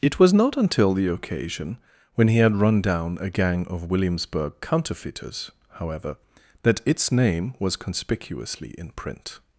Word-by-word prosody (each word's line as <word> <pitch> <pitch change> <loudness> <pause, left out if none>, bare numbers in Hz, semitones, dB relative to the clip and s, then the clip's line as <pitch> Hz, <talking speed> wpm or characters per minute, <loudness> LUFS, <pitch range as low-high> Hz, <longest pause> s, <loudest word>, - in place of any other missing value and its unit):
It 140 +1 +1
was 185 +1 +9
not 250 +7 +5
until 125 - +3
the 95 0 0
occasion 85 -1 -6 0.4
when 115 -1 +6
he 115 +1 +4
had 110 -2 +6
run 105 +1 +4
down 85 -3 -2
a 95 +1 -5
gang 90 -2 0
of 85 -1 -8
Williamsburg 85 -5 -2
counterfeiters, 160 0 -5 0.2
however, 80 -2 -8 0.5
that 115 - +3
its 150 0 +2
name 120 -3 +1
was 95 -2 -1
conspicuously - - -6
in - - -13
print. - - -11
95 Hz, 150 wpm, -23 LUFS, 90-125 Hz, 0.5 s, was